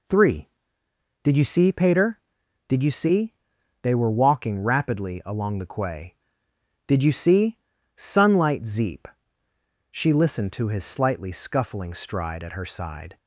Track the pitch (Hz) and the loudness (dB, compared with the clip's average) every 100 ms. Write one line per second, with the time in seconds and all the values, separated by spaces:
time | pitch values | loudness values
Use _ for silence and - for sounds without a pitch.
0 | _ 190 190 80 - _ _ _ _ _ | _ 4 4 2 -10 _ _ _ _ _
1 | _ _ 147 143 139 - 185 - 180 175 | _ _ 0 2 2 4 2 4 2 4
2 | 214 220 _ _ _ _ _ 131 147 - | 0 -2 _ _ _ _ _ 0 0 0
3 | 160 190 220 _ _ _ _ _ 123 123 | 0 0 0 _ _ _ _ _ -2 0
4 | 117 110 135 147 117 101 104 135 143 101 | 0 4 2 2 -2 -2 0 0 -2 -6
5 | 98 90 92 104 104 101 90 - 95 78 | -6 -8 -8 -6 -4 -4 -6 -6 -6 -8
6 | 82 _ _ _ _ _ _ _ - 135 | -14 _ _ _ _ _ _ _ 0 2
7 | 147 135 170 190 220 - _ _ _ - | 2 2 4 4 2 -4 _ _ _ -10
8 | - 202 208 196 156 135 113 104 104 - | -2 4 4 4 2 -2 -4 -2 -2 -4
9 | - _ _ _ _ _ _ _ _ - | -18 _ _ _ _ _ _ _ _ -4
10 | 160 151 165 - 98 - 110 107 - - | 0 2 2 0 -4 -4 -4 -2 -4 -2
11 | 131 131 92 90 - 135 123 101 90 85 | -2 -2 -8 -8 -4 -2 -2 -6 -8 -10
12 | - 98 82 82 85 95 90 - 85 76 | -8 -6 -6 -8 -10 -10 -10 -8 -10 -10
13 | 80 - | -14 -18